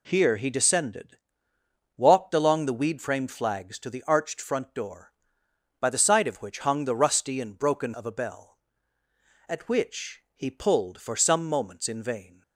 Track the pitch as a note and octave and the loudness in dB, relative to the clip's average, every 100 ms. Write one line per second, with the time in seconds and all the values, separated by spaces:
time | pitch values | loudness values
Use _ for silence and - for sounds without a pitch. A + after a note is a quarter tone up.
0 | - F#3 D#3 G#2+ C3+ B2+ - F3+ C#3 - | 0 2 2 2 -4 0 2 2 -2 -10
1 | - _ _ _ _ _ _ _ _ - | -18 _ _ _ _ _ _ _ _ 4
2 | B2+ F#3 F#3 D#3+ D#3 D#3 C#3+ A#2 D3+ C#3+ | 8 8 4 2 4 2 0 -2 -2 -2
3 | - C3+ C3 - A#2 G2 F2+ - B2+ B2+ | -2 -2 -2 -4 -4 -4 -8 -12 -12 -10
4 | - D#3 - - - C3+ C3 - G#2 E2+ | 2 2 2 -14 -6 -6 -6 -10 -10 -12
5 | - _ _ _ _ _ _ _ C3 B2+ | -20 _ _ _ _ _ _ _ -2 2
6 | - G#3+ D#3 - G#2 - C#3+ C#3+ C3+ A#2 | 4 4 2 -6 -14 -4 -2 0 -2 2
7 | D3 - - C3 A2+ G2 D3 C#3 A#2+ A2+ | 2 2 -2 -8 -8 -4 -2 -2 -6 -8
8 | A2+ G#2+ A#2 - - _ _ _ _ _ | -10 -6 -8 -8 -20 _ _ _ _ _
9 | _ _ _ _ - E3 - A#3+ - - | _ _ _ _ -10 -10 -2 -2 -2 -8
10 | - - _ _ C3+ - G#3 D3+ F#2 - | -12 -16 _ _ -8 -2 2 2 0 -10
11 | - A2+ - E3 E3 D3 G2+ F#2 - A2+ | -8 0 2 2 2 -4 -4 -8 -8 -6
12 | A2 A2+ F2+ F2 _ | -8 -8 -12 _ _